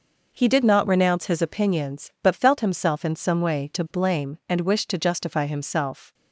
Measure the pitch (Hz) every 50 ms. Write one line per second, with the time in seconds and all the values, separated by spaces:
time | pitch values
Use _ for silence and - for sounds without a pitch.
0 | _ _ _ _ _ _ _ - 247 233 262 277 247 220 202 202 - 202 185 185
1 | 185 180 180 175 - - 175 165 170 - - - 208 202 180 160 143 139 139 151
2 | - - _ _ - 190 - _ - 262 285 - 226 196 180 - - 170 151 147
3 | - 160 160 - - 185 170 170 170 170 156 143 139 147 - - 165 - - 180
4 | 185 185 180 151 143 139 147 - _ - 180 170 170 180 208 214 - - - 165
5 | - 175 175 - - 160 - 156 147 147 151 143 139 - - 165 143 135 131 -
6 | - - _ _ _ _